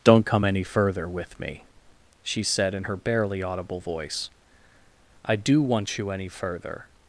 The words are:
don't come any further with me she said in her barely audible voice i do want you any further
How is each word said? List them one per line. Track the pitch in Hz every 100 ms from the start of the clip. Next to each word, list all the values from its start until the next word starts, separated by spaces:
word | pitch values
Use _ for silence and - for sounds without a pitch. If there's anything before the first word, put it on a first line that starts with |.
don't | 120 113
come | 107 107
any | 101 95
further | 90 110 101 92 85
with | 90 - -
me | - - - - - _ _ _
she | - -
said | 101 - 95
in | 98
her | 98 95
barely | - 117 101 98
audible | 92 92 90 90
voice | 87 80 76 - - _ _ _ - _ _ _ _ -
i | - 110
do | 104 151
want | 139 113 101 -
you | 98
any | 95 92
further | - 95 85 - - - _